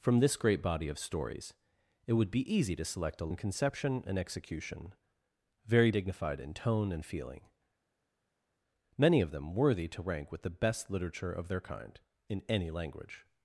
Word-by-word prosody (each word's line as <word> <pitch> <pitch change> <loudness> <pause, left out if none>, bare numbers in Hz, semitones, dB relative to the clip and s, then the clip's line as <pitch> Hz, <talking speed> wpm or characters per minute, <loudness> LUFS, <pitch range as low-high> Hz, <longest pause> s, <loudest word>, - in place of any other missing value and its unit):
From 120 -1 +6
this 140 +2 +6
great 105 -4 +3
body 80 -4 -1
of 75 - -6
stories - - -5 0.5
it - - +2
would 115 -1 +4
be 130 - 0
easy 165 - +3
to 80 - -5
select - - -4
a 80 +1 -3
in 90 - -4
conception 130 +6 -1
and 95 0 -2
execution, 90 - -7 0.7
very 115 0 +8
dignified 95 -3 -2
in 75 +3 -10
tone 110 -4 +1
and 80 -2 -5
feeling, - - -9 1.6
many 155 -3 +8
of 80 - -2
them 75 +3 -8
worthy 120 - +4
to - - -9
rank 75 -1 -4
with - - -10
the 90 -2 -6
best 110 +1 0
literature 90 -1 -4
of 85 +1 -7
their 90 -2 -2
kind - - -11 0.3
in 95 -2 -4
any 95 -7 0
language. 80 -4 -9
95 Hz, 175 wpm, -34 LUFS, 85-115 Hz, 1.6 s, very